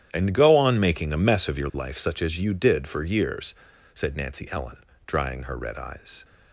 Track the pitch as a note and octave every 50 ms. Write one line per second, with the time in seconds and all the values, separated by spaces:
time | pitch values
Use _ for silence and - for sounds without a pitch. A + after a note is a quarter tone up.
0 | _ _ - E2 F#2+ G2 F#2 B2+ D3 D#3 D#3 D3 C#3 C3 B2 G#2+ G2+ F2+ D#2+ -
1 | E2 D2+ D2+ D#2 F#2 A#2 A2 G2 - - C#2+ C#2 C#2 C#2 - C#2+ C2 C2 - -
2 | - F2 E2 - E2+ D#2+ D#2 E2+ F#2+ G#2+ G2 F2+ - B2 F2 D2 C2+ - - D#2
3 | D#2 E2+ G#2 A2 E2+ C2+ - - - - - - - - _ _ _ _ _ -
4 | - C#2+ C#2 C#2+ C#2 B1+ - - - - - E2+ B1+ A#1 - - _ _ _ _
5 | _ - - D2+ C#2 C2 C2 C2 B1 C2 C2+ B1 A#1+ A1+ - - B1+ B1 - -
6 | - - - - - _ - _ _ _